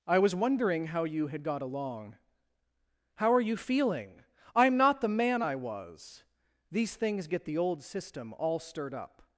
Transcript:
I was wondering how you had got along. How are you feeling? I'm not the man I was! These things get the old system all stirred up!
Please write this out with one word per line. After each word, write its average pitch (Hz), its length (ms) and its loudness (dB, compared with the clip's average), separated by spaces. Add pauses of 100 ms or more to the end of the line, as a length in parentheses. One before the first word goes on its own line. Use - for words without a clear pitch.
I 175 100 4
was 196 160 6
wondering 202 520 2
how 165 180 -2
you 156 240 -2
had 147 160 -8
got 143 180 -2
along. 127 560 -8 (1000)
How 226 160 4
are 247 80 6
you 220 160 0
feeling? 175 640 -2 (320)
I'm 254 220 6
not 269 240 4
the 220 80 2
man 233 340 2
I 139 140 0
was! 101 680 -10 (480)
These 214 240 -2
things 208 320 -4
get 160 180 -4
the 156 120 -4
old 170 260 0
system 127 540 -10
all 160 220 -2
stirred 139 360 -8
up! - 280 -12 (140)